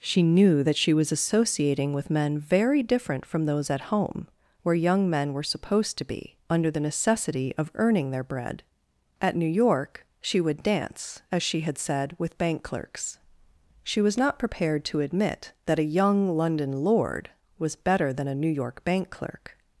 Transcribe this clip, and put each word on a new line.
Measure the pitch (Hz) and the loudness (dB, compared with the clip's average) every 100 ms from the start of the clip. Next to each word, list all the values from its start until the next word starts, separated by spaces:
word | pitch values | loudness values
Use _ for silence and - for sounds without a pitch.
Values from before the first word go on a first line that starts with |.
She | - 185 | 2 4
knew | 165 175 202 147 | 6 8 8 6
that | 139 147 | 2 2
she | - | 2
was | 156 151 | 4 2
associating | 151 - 214 226 - 143 139 143 | 0 2 2 2 0 0 0 -2
with | 143 143 | -2 -2
men | 151 147 147 | 0 0 -2
very | 147 185 233 294 | 0 2 4 0
different | 233 247 - 131 | 0 -2 -2 -6
from | - 165 | -4 -2
those | 151 147 143 | 0 0 -2
at | 139 - | -4 -2
home | 208 185 - - _ _ _ | -2 -2 -6 -12 _ _ _
where | 175 170 170 | -2 0 2
young | 190 190 | 2 2
men | 151 143 | 0 -2
were | 139 151 | -4 -6
supposed | - - 208 214 - | -8 0 0 0 -6
to | |
be | - - - _ _ | -8 -10 -10 _ _
under | 165 160 | 0 2
the | 151 | 0
necessity | 151 - - 226 - 139 131 | -4 0 0 0 -2 -4 -4
of | - 156 | -4 -6
earning | - 226 208 135 | 0 2 2 0
their | 131 | -6
bread. | 131 131 120 - _ _ _ _ _ _ | -6 -6 -6 -10 _ _ _ _ _ _
At | 190 | -2
New | 175 165 | 0 0
York | 175 240 143 147 - _ _ | 2 2 2 -2 -12 _ _
she | - 196 | -2 0
would | 160 151 | 0 0
dance, | 202 196 - - - - _ | 0 -2 -4 -10 -14 -14 _
as | 180 | -4
she | - 165 | -2 -2
had | 160 139 | -4 -6
said, | - 143 143 170 | -4 -2 -4 -4
with | 165 - | -8 -2
bank | 170 160 | -2 -2
clerks. | - 117 - - - - _ - _ _ _ _ | -6 -10 -10 -10 -12 -12 _ -20 _ _ _ _
She | - - | -4 0
was | 208 208 | 2 2
not | 269 - | 0 0
prepared | 233 - 160 151 | -6 -2 -2 0
to | - 156 | -2 -2
admit | 143 175 208 - - _ - | 0 0 0 -2 -12 _ -2
that | 160 | 0
a | 151 | 2
young | 165 196 202 190 | 2 4 4 2
London | 160 165 160 139 135 | 2 0 0 -2 -2
lord | 170 226 110 - - _ _ _ | 2 2 2 -4 -10 _ _ _
was | 156 | -6
better | - - 190 147 | -2 0 2 0
than | 135 139 | -2 -4
a | |
New | 139 160 | -2 -2
York | 147 123 - | -2 -4 -6
bank | - 185 - | -2 -2 -2
clerk. | - - - - - _ _ | -10 -12 -12 -20 -20 _ _